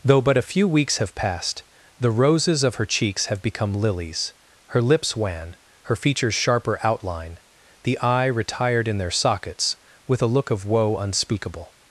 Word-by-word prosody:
Though 135 +1 +6
but 135 0 +4
a - - +4
few 190 - +1
weeks 150 -6 +3
have 105 -5 -3
passed, - - -3 0.4
the 120 -2 +2
roses 145 +5 +3
of 130 - +2
her 110 - -2
cheeks 105 -1 0
have 105 -2 -4
become 105 -1 -3
lilies, 95 -6 -2 0.3
her 125 - +1
lips 150 +5 +3
wan, 85 -6 -6 0.3
her - - -1
features 130 -5 0
sharper 115 -1 +1
outline, 85 -7 -3 0.4
the 125 +2 0
eye 125 +1 +2
retired 120 -1 0
in 110 -2 -1
their 90 -3 -4
sockets, - - 0 0.3
with 130 -1 0
a 120 - +3
look 135 +4 0
of 105 -3 -2
woe 110 0 +1
unspeakable. 100 -1 -3
115 Hz, 170 wpm, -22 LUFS, 100-130 Hz, 0.4 s, Though